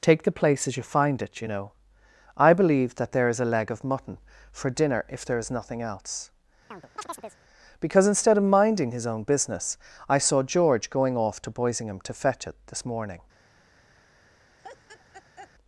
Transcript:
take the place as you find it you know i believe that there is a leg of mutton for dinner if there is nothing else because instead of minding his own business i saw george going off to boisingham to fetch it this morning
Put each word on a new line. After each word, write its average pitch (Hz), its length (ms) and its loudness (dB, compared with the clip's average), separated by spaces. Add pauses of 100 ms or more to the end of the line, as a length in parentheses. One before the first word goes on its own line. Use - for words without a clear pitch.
take 160 220 4
the 196 80 0
place 147 360 0
as 127 80 -6
you 120 80 -8
find 143 380 0
it - 200 -12
you 113 60 -8
know 101 260 -8 (640)
i 160 180 8
believe 151 420 2
that - 160 -4
there 123 160 2
is 117 120 -2
a 127 40 0
leg 113 260 0
of 113 140 -8
mutton 131 340 -6 (320)
for - 200 -6
dinner 131 400 0
if - 160 -12
there 123 120 -2
is 110 120 -8
nothing 117 320 -8
else - 480 -10 (1500)
because 190 260 4
instead 208 320 4
of 202 60 2
minding 196 480 4
his 120 160 -6
own 110 160 -4
business 127 540 -2 (320)
i 139 100 4
saw 139 240 2
george 143 460 2
going 131 280 0
off 117 260 -2
to 120 80 -10
boisingham 113 520 -4
to - 100 -10
fetch - 340 -2
it 78 80 -12 (120)
this - 180 -12
morning 110 380 -8 (2500)